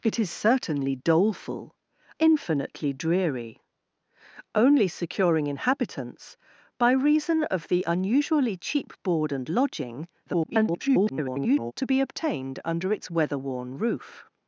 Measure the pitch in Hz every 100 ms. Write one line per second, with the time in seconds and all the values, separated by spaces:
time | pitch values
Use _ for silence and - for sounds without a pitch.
0 | 160 196 196 - 214 254 - 147 135 131
1 | 170 160 214 - - 117 - _ _ _
2 | _ _ 320 311 - 147 135 - 147 135
3 | 160 180 180 131 113 - _ _ _ _
4 | _ _ - - _ 214 254 285 190 -
5 | 165 - 180 160 147 139 - 277 202 -
6 | 123 - - - _ _ _ _ 240 262
7 | 285 302 - 320 311 175 - 180 - 175
8 | 190 254 285 311 254 185 - 285 - -
9 | - 165 151 139 127 196 277 - 123 117
10 | 165 _ _ 175 160 214 220 170 277 247
11 | 208 135 135 131 139 285 233 - 254 262
12 | 269 - 320 151 135 131 - 165 185 208
13 | - 165 151 139 135 127 123 135 233 160
14 | - - - _